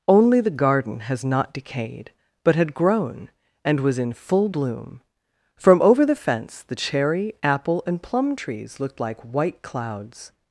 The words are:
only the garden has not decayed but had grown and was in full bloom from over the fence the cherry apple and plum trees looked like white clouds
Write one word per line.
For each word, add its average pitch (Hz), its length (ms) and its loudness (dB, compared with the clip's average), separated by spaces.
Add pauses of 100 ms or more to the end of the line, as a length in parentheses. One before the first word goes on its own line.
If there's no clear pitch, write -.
only 233 340 6
the 214 80 -2
garden 135 520 0
has 120 220 -6
not 131 300 -2
decayed 120 580 -10 (320)
but 165 120 4
had 160 180 0
grown 175 560 -2 (340)
and 147 160 0
was 135 200 0
in 120 140 -4
full 196 360 -2
bloom 135 540 -6 (540)
from 185 260 6
over 247 240 6
the 285 100 2
fence - 480 -4
the - 120 -8
cherry 160 680 -2
apple 147 460 0
and 175 160 -4
plum 269 320 -2
trees 113 440 -12
looked 135 200 -8
like 113 220 -6
white 143 420 -4
clouds 113 680 -10 (200)